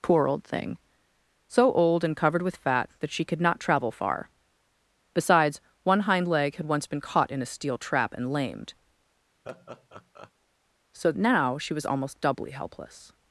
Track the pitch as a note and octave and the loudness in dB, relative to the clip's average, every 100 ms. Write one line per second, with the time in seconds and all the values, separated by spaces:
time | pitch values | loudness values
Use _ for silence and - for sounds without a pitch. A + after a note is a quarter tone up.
0 | - E3+ C3+ C#3+ - - - - _ _ | 4 4 4 -2 -4 -6 -6 -10 _ _
1 | _ _ _ _ _ - B3+ - E3+ E3+ | _ _ _ _ _ 4 4 4 4 2
2 | E3 D#3 D#3 E3+ F3+ - C3+ B2+ - _ | 0 2 2 2 -4 -4 0 0 -2 _
3 | D3+ - D#3+ D#3+ E3+ - - C#3+ B2 - | -8 -6 -4 0 0 0 0 0 0 -4
4 | F#2+ - - _ _ _ _ _ _ _ | -2 -2 -6 _ _ _ _ _ _ _
5 | _ - - F3 D3+ D3 _ _ F#3 G3 | _ -4 4 6 6 -2 _ _ 2 2
6 | G3+ F#3 F3 D#3 C#3+ - D#3 D3+ - D3 | 4 2 2 2 0 -4 -2 -2 -2 -8
7 | - E3+ - C3+ A#2+ - C#3+ B2 - C#3 | 0 0 2 -2 -6 -6 -6 -6 -2 -2
8 | A2 - B2 D3 B2+ G#1 - - _ _ | -2 -4 -4 -4 -4 -8 -14 -18 _ _
9 | _ _ _ _ B2 - - A#2 _ G2+ | _ _ _ _ -18 -18 -18 -20 _ -20
10 | _ - - _ _ _ _ _ _ - | _ -20 -20 _ _ _ _ _ _ -2
11 | E3+ D#3+ A3 A3 C3 C#3 - D3+ - C3+ | -2 0 2 2 0 -4 -6 -6 -2 -4
12 | C3+ - D3 C3 - C3+ D3 - - - | -4 -2 -2 -2 -8 -10 -12 -12 -18 -18
13 | - _ _ | -20 _ _